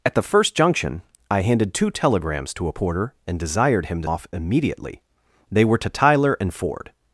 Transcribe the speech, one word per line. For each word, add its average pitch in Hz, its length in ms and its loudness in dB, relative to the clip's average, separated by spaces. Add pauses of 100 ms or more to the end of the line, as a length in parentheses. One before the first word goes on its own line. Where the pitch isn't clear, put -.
At - 120 -2
the 110 80 2
first - 320 0
junction 117 480 0 (260)
I 98 120 2
handed 110 340 0
two 208 160 0
telegrams 80 640 -2
to 87 120 -4
a 76 60 -4
porter 95 440 -4 (120)
and 87 120 -4
desired 92 480 0
him 85 140 -4
to 78 80 -4
off 82 240 -4
immediately. 92 720 -4 (500)
They 107 140 6
were 113 120 4
to 120 120 -4
Tyler 143 500 4
and 92 140 -2
Ford. - 380 -6 (220)